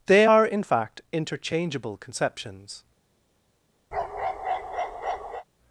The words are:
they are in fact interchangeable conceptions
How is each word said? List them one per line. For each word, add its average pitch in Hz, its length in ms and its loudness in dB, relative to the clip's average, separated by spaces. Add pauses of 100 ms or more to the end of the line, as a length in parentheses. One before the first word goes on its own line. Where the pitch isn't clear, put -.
they 202 180 8
are 220 240 8
in 202 160 -2
fact 117 400 0 (140)
interchangeable 160 800 -4
conceptions 101 880 -8 (2750)